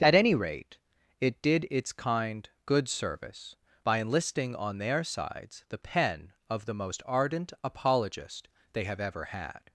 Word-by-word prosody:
At 150 +2 +10
any 210 +3 +9
rate, 155 - -2 0.4
it 130 -1 +1
did 165 +4 +4
its 130 -2 -1
kind 115 -3 -1 0.2
good 140 -3 +4
service - - -5 0.3
by 110 0 +4
enlisting 130 +1 +1
on 105 -2 -4
their 135 +10 +1
sides 165 - -7
the - - -7
pen 95 - 0 0.2
of 110 -1 -4
the 115 - -3
most 100 -3 -5
ardent 145 +7 0
apologist 130 -5 0 0.3
they - - -1
have 105 0 -5
ever 100 -2 -4
had. - - -9
125 Hz, 155 wpm, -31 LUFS, 110-150 Hz, 0.4 s, At